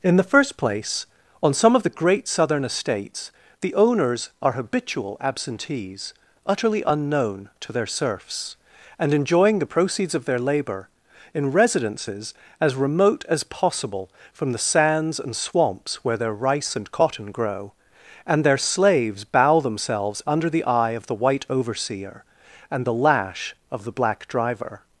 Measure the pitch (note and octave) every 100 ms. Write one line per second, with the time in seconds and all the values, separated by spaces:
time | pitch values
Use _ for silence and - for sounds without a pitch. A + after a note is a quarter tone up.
0 | F#3 F3+ F#3+ C#4 C4+ - A#2+ G#2 - -
1 | - _ _ _ D#3 C#3+ A3+ B3 B3 -
2 | F3 G3+ - - D#3 D3 B2+ - - G#2+
3 | G2+ - - _ _ _ F#3+ G3 A3+ A#3
4 | B2+ A#2+ - _ C3+ B2 A#2 B3 - -
5 | G2+ G#2 C3+ C3 - A2+ - C#3 F#2+ F#2+
6 | - _ _ _ - G3 A3+ G#3 - D3+
7 | D3 D3 A2+ G2 G2 _ - A#2+ G#2+ -
8 | C#3 F#2+ - - - - _ - - -
9 | D#3+ D3 C#3 E3+ G3+ G#3+ D3 D#3+ F#3 -
10 | F#3 D3 B2 B2 B2+ D3 C#3 F#2+ - _
11 | _ _ - E3 C#3 D#3+ A#3 F3+ A2 G#2
12 | - G2+ A2 - - _ D#3 C3 C#3 D#3+
13 | G3+ - - D#3+ - - F3+ - B2 G2
14 | F#2+ _ - - C#3 A#2 - E3 D#3 D#3
15 | D#3+ D#3 C3 A2+ - F3 C#3 F#2+ - -
16 | B2+ A2+ A2+ G#2 C3 D3 - A#2+ G2+ -
17 | D#3+ - G#2 - A2 G2 G2+ _ _ _
18 | - - - D#3 D3 C3+ - - G3 E3
19 | A2+ G2+ - C3 C3+ D#3+ C3+ G#2 - G#2+
20 | G2+ G#2 - D3+ E3 E3 B2+ A#2+ A2+ A2+
21 | - G#2+ B2+ C3+ - C3 A#2+ G#2+ - G2
22 | G2 F#3+ _ _ _ - - C#3 B2 A#2
23 | D3 C3 F#2+ F2+ - - _ B2 G#2+ A#2
24 | A#2 G#2 - B2+ A#2 A#2 - G2+ _ _